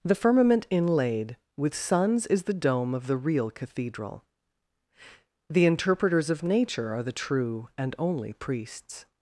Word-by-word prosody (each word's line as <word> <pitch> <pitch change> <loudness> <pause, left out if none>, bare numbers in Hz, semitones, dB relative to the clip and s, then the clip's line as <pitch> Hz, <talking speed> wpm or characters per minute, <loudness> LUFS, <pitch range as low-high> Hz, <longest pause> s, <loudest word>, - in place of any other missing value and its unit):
The 200 +2 +3
firmament 235 +2 +5
inlaid 125 - 0 0.2
with 145 +1 -2
suns 205 +6 +1
is 195 -2 +1
the 205 - -2
dome 130 -7 0
of 125 0 -6
the 135 - +1
real 130 -4 -1
cathedral. 125 +1 -9 1.3
The 175 +2 +6
interpreters 170 -1 +2
of 165 0 -2
nature 175 - 0
are 120 - -3
the 130 +1 -6
true 120 -5 -3
and 135 -2 -5
only 155 -10 -3
priests. 115 -1 -9
150 Hz, 145 wpm, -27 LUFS, 125-185 Hz, 1.3 s, The